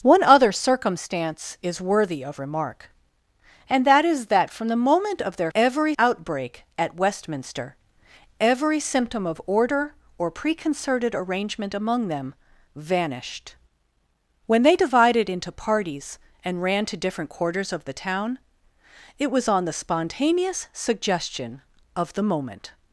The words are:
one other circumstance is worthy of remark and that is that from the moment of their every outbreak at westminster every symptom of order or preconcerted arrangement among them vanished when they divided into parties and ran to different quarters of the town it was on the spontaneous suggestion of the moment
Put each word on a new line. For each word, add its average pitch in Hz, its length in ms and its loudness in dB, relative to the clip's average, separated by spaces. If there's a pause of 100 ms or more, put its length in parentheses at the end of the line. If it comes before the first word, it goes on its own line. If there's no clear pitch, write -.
one 320 220 8
other 262 280 8
circumstance 180 1080 -4
is 175 180 -4
worthy 185 460 0
of 143 140 -10
remark 143 500 -6 (800)
and 262 160 2
that 277 180 8
is 302 240 0
that 185 220 4
from - 180 -8
the 226 80 0
moment 330 460 2
of - 160 -4
their 165 160 -2
every 269 460 2
outbreak 165 640 -2 (160)
at 165 160 -2
westminster 156 800 -4 (640)
every 277 400 2
symptom 233 480 -2
of 160 180 -4
order 247 480 0 (240)
or 170 140 -2
preconcerted 269 840 -2
arrangement 196 640 -4
among 220 320 -2
them 139 260 -6 (420)
vanished 156 760 -4 (960)
when 226 160 4
they 330 120 8
divided 240 540 4
into 180 220 -8
parties 180 680 -4 (260)
and 180 200 -4
ran 196 220 0
to 196 120 -8
different 180 320 -4
quarters 175 420 -4
of 165 120 -6
the 139 100 -10
town 202 460 -4 (800)
it 190 100 0
was 247 180 0
on 190 180 2
the 156 80 -4
spontaneous 311 1000 -2
suggestion 165 880 -4 (340)
of 175 180 -4
the 202 100 -2
moment 139 500 -4 (180)